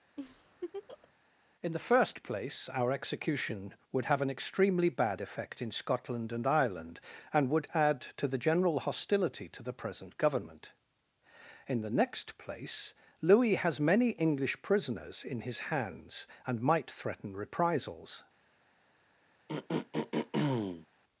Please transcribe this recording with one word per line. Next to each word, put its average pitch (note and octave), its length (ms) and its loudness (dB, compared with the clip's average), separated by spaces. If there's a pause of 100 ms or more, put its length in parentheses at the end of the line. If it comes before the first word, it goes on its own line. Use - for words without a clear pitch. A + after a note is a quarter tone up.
(1600)
In E3+ 80 -2
the D#3 160 -6
first - 340 4
place, - 480 -6
our B2 220 2
execution C3 800 -2 (180)
would C3 140 0
have C#3 160 4
an C3+ 80 2
extremely F3 600 2
bad A2+ 300 0
effect - 400 -8
in A2+ 120 -4
Scotland A#2+ 600 -2
and A#2 140 -4
Ireland, G2 540 2 (340)
and C#3 160 4
would D3+ 240 2
add D3+ 260 4 (180)
to C3 100 0
the B2+ 100 -2
general D#3+ 440 2
hostility D#3 680 -2
to - 140 -16
the B2 100 -6
present F#2+ 440 -8
Government. G2 560 0 (920)
In A#2+ 140 0
the G#2+ 80 -4
next - 480 0
place, - 560 -10 (280)
Louis G#3 340 8
has D3+ 240 0
many G#3 320 4
English C#3+ 500 0
prisoners A2 600 -2
in A#2+ 180 -6
his A#2+ 320 -6
hands, F2+ 540 -6 (180)
and A#2 160 -2
might D3+ 300 2
threaten G2+ 440 -8
reprisals. G#2+ 880 -2 (3000)